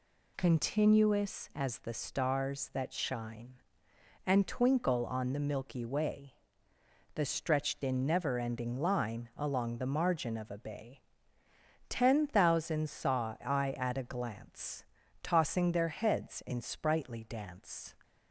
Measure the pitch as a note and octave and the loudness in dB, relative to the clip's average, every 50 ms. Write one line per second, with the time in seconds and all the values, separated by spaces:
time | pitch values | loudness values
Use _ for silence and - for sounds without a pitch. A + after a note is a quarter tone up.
0 | _ _ _ _ _ _ _ - - F3 E3 D#3+ - - - G#3+ G#3+ G#3+ G#3+ G#3+ | _ _ _ _ _ _ _ 0 4 4 4 4 2 0 2 4 6 8 8 8
1 | G#3+ G#3+ G#3 G3+ G3+ G3 - - - - - - C#3 B2+ - - - A#2 A2+ - | 6 6 4 2 0 -2 -6 -12 -14 -12 -6 -4 -4 -4 -4 -4 -8 -8 -6 -6
2 | - - - C#3 C3 B2+ C3+ C3+ C3+ C3+ C#3 C3+ - - _ C3+ C3 B2 - - | -8 -6 -2 0 0 2 2 0 0 -2 -4 -6 -8 -6 _ -4 -4 -4 -4 -6
3 | - - C3 A2+ A2+ A2 A#2 A2 A#2 B2+ B2+ - _ _ _ _ _ _ _ _ | -4 -4 -4 -4 -6 -8 -10 -12 -14 -16 -18 -20 _ _ _ _ _ _ _ _
4 | - - - - - - F#3+ G3+ G3 - - - A#3+ B3+ C4+ B3 - C#3 B2+ A#2+ | -20 -20 -20 -8 0 2 4 4 2 0 0 2 4 4 4 4 2 2 2 2
5 | A#2+ - B2 C3 B2+ B2+ C3 C#3+ D3 C#3+ D3 C3+ C3 - - B2+ A#2 A2+ C3 D3 | 0 -2 -2 -2 0 0 -2 -2 0 0 -2 -2 -4 -4 -6 -6 -4 -2 -2 -2
6 | D#3 C3 - C#3+ C#3 C3+ _ _ _ _ _ _ _ _ _ _ _ _ _ _ | -2 -2 -4 -6 -14 -18 _ _ _ _ _ _ _ _ _ _ _ _ _ _
7 | _ _ - - D3 - - - _ - D#3 C#3+ - - - _ - C3 C3 B2+ | _ _ -4 -4 -2 -2 -4 -6 _ 2 2 2 2 -4 -6 _ -2 0 0 0
8 | C3 C#3+ E3 F3+ E3+ D3 B2 A#2+ A#2+ A#2+ A#2+ A2+ A#2+ A#2 A#2+ B2+ D3 F3+ G3+ E3 | 2 2 0 2 0 0 -2 0 -2 -2 -2 -2 -4 -4 -2 -2 0 0 2 0
9 | A2+ G#2+ A2+ A#2 A#2+ - _ D3+ C#3+ C#3+ C#3 B2+ A#2+ A#2 A#2 A#2 C3 C3 C#3 D3+ | 0 -2 -4 -6 -8 -10 _ -4 -2 0 0 0 0 -2 -4 -2 -2 -2 0 2
10 | E3+ F#3 F3+ D#3 - A#2+ A2+ A2 A2 - G#2+ G2+ - A2+ G2+ F#2 G#3 A#3+ C#3 _ | 2 0 0 0 -2 -4 -4 -4 -6 -8 -10 -10 -8 -10 -10 -10 -12 -16 -18 _
11 | _ _ _ _ _ _ _ _ _ _ _ _ _ _ _ _ - _ - - | _ _ _ _ _ _ _ _ _ _ _ _ _ _ _ _ -12 _ 0 4
12 | B3 B3+ C4+ D4+ D4+ C#4+ - G#3+ F3+ E3+ E3 E3 D#3 - D#3+ D#3 D#3 D3 - - | 4 6 6 6 2 2 4 4 6 6 4 4 2 0 -2 0 0 -2 -4 -2
13 | - D3 C3 B2+ A2+ A2+ A2 - - - C#3 C#3 C#3 C#3 C3 - B2+ B2+ B2 C3+ | 0 0 2 2 0 -2 -4 -6 -4 -2 0 0 0 -2 -2 -2 -2 -2 -2 -4
14 | B2+ - - B2 B2 A#2 G#2 G2+ G2+ - _ - - - - - - _ _ _ | -6 -6 -6 -4 -4 -6 -6 -10 -14 -18 _ -14 -12 -12 -12 -14 -16 _ _ _
15 | _ _ _ - - - F3+ E3 D#3 - - F#3 F3+ F3 D#3+ E3+ E3 D#3+ - - | _ _ _ -14 -4 2 4 4 4 4 0 2 2 2 2 2 0 0 -2 0
16 | A3+ A3 D#3 G2+ G2+ - - - - - B2 A#2+ - - - - - D3+ D#3 D#3+ | 2 2 2 2 -2 -8 -14 -14 -6 -4 -4 -4 -4 -6 -12 -2 0 2 2 2
17 | - - A#2 A2+ A2 _ A#2+ A2 G#2 F#2 F2+ F#2 _ - - - - - - _ | -2 -4 -10 -10 -8 _ -8 -8 -8 -10 -12 -14 _ -14 -14 -14 -14 -16 -20 _
18 | - _ _ _ _ _ | -20 _ _ _ _ _